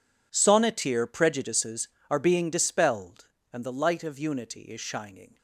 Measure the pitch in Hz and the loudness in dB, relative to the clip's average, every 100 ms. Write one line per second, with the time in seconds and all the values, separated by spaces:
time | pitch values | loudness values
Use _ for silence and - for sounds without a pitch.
0 | _ _ _ - 208 208 226 220 143 117 | _ _ _ 2 6 6 4 -2 -2 -2
1 | 117 - 165 135 123 113 113 113 - _ | -2 2 2 2 -4 -4 -4 -8 -10 _
2 | _ 143 165 175 170 165 - - 160 107 | _ 0 2 2 0 -2 -2 2 2 0
3 | 92 - _ _ _ 120 127 127 156 170 | -10 -20 _ _ _ -10 -8 -2 0 0
4 | 160 131 156 139 113 - 107 110 - 123 | -8 -8 -6 -6 -8 -16 -14 -12 -8 -10
5 | 104 98 98 _ | -10 -18 -20 _